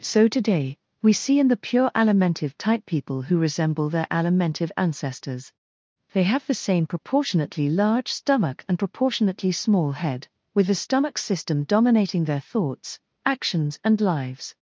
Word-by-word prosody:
So 220 0 +5
today 190 - -1 0.2
we 215 -1 +7
see 275 +6 +2
in 275 - +5
the 250 -2 +2
pure 250 +1 +2
Alimentive 185 -10 +2
type 220 +1 -1
people 140 -5 -4
who 175 +7 +1
resemble 155 -1 0
their 165 0 -1
Alimentive 170 -1 0
ancestors. 140 -6 -4 0.6
They 190 - +3
have 250 +10 0
the 270 - 0
same 175 -7 0
proportionately 170 - -1
large 210 +9 +1
stomach 215 - 0
and 180 -2 -1
proportionately 200 -3 0
small 180 -5 +1
head, 140 -3 -5 0.3
with 200 -2 +3
the 200 - +3
stomach 270 - -1
system 160 -6 -2
dominating 210 -3 +3
their 150 -2 -2
thoughts, 160 - -5 0.3
actions 170 - -1
and 220 -1 +3
lives. 140 -10 -3
180 Hz, 145 wpm, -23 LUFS, 155-220 Hz, 0.6 s, we